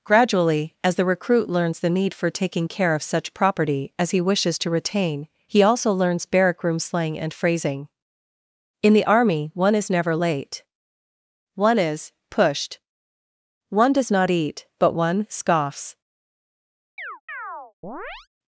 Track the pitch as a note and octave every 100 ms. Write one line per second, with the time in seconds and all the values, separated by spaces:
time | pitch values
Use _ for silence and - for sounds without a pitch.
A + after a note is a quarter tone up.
0 | - G#3+ A#3+ F#3+ E3 D3+ D#3 _ F#3 F3+
1 | F#3 F3+ - A#3+ - F3 E3+ E3 E3+ F3+
2 | F#3+ - - - F#3 F3+ E3 - F3+ D#3
3 | - E3+ - - G3 - D3+ C#3 C#3 -
4 | F3 F#3+ F3 G3+ F3 E3 F3+ E3 - G#3
5 | F3+ C#3+ D3+ _ _ G#3 G3 A#3+ A#3 F#3
6 | F3+ F3 - F#3 F#3 E3+ F3 E3 - F3
7 | D#3+ D#3 D#3+ - F3 E3+ D#3 C#3 C#3+ _
8 | _ _ _ _ _ _ _ _ G#3+ G#3+
9 | - A3 A#3+ D#3 D3+ F3+ F#3+ G#3+ G3+ F3+
10 | E3+ D#3+ E3+ C#3+ - - _ _ _ _
11 | _ _ _ _ _ - G#3+ A#3 D#3+ D3+
12 | - _ _ - F3 C#3+ - - _ _
13 | _ _ _ _ _ _ _ G3+ B3+ C#4
14 | B3 G3 F3+ F3 D3+ - _ _ F3 E3
15 | E3 F#3+ G#3+ - - E3 C#3+ - - -
16 | _ _ _ _ _ _ _ _ _ -
17 | G5 A#5 - C#5+ G4+ D#4+ B3 _ F3 C#4
18 | B4+ G#5+ - _ _